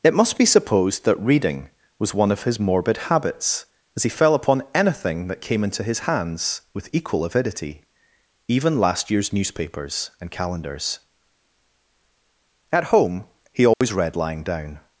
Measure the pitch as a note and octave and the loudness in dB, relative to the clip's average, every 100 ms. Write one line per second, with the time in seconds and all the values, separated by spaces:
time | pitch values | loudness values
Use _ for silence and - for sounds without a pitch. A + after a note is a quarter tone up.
0 | D#3+ F3 A#3 - A#3 G#3 - G2+ F#2 - | 4 4 2 4 6 6 4 2 2 0
1 | A2+ - G#2+ D3 F#2+ C#2 C#2 _ _ _ | 0 2 2 2 2 -4 -12 _ _ _
2 | G#2 G2 G#2 G2+ B2+ A2 G2+ F#2 F2 A2+ | -4 2 2 2 -2 -2 0 2 0 -2
3 | - E3 F#2 - - - - _ _ - | 0 0 0 -4 -6 -6 -10 _ _ -4
4 | A2+ - D#3 D3+ - C3+ - E3 G3 C#3+ | -4 2 2 4 2 0 0 0 0 0
5 | F2+ E2 F2+ F#2 - A2 G#2 - G#2+ A#2 | -4 -4 -6 -8 -4 -2 -2 -4 -4 -4
6 | - D3 E2+ E2 - - _ G2 - - | -2 -2 -4 -4 -6 -6 _ -12 -6 -6
7 | - E2+ E2+ B2 A#2+ - D2+ D#2 _ _ | -2 -4 0 -2 -2 -6 -10 -12 _ _
8 | _ _ _ _ - B2 D#3+ D3 F#2 F2+ | _ _ _ _ -4 0 0 2 0 0
9 | - G#2 G2+ G2+ G2 - E2 - C#2+ - | -2 -2 0 -2 -4 -4 -8 -8 -8 -8
10 | - _ F2 - F2+ F2 D2 C#2 - - | -10 _ -14 -6 -6 -4 -8 -8 -8 -10
11 | _ _ _ _ _ _ _ _ _ _ | _ _ _ _ _ _ _ _ _ _
12 | _ _ _ _ _ _ _ E3+ E3 A3 | _ _ _ _ _ _ _ -2 4 4
13 | G#2 F2+ - _ _ - A#2+ A2+ B2+ F#2+ | 4 -2 -10 _ _ 4 4 6 2 2
14 | E2 E2+ D#2+ D#2+ D#2+ E2+ D2+ D2 _ _ | 0 0 -4 -4 -6 -6 -8 -14 _ _